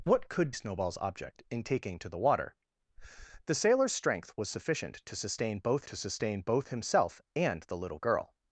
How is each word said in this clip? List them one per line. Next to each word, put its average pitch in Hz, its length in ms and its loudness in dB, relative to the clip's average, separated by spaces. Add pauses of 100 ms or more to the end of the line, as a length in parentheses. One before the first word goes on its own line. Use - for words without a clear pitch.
What 240 260 4
could 160 240 2
Snowball's 92 460 -2
object - 520 -4
in 117 140 -4
taking 101 340 -2
to - 100 -10
the 90 140 -6
water? 120 320 2 (920)
The 160 80 2
sailor's 254 360 4
strength - 460 -2
was 107 120 -4
sufficient - 560 -4
to 101 120 -10
sustain 107 420 -2
both 123 300 0
to - 120 -10
sustain 104 440 -2
both 123 320 0
himself 117 500 2 (140)
and 127 320 0
the 90 100 -4
little 87 220 -6
girl. - 360 0 (160)